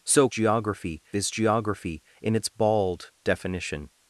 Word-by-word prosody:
So 140 -3 +7
geography 105 -7 0
is 100 -1 +1
geography 105 -7 0 0.2
in 110 +1 0
its 110 -1 0
bald 105 -6 +1
definition. 85 -6 -3
105 Hz, 115 wpm, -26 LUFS, 90-110 Hz, 0.2 s, So